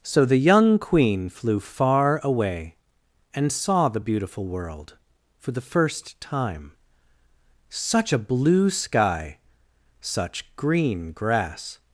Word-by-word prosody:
So 150 -5 +3
the 130 +1 +4
young 210 +9 +6
Queen 110 - +1
flew 110 +2 -3
far 135 +8 +1
away 95 -12 -3 0.6
and 145 +1 -1
saw 170 +5 +2
the 110 - -5
beautiful 105 -2 -5
world 85 -5 -10 0.4
for 135 - -8
the 125 - -5
first 155 +3 -2
time. 95 - -6 1.0
Such 225 - -1
a 145 - +3
blue 150 - +2
sky! 90 - -1 0.6
Such - - -6
green 140 - -1
grass! 105 -1 -3
125 Hz, 115 wpm, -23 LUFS, 95-150 Hz, 1.0 s, young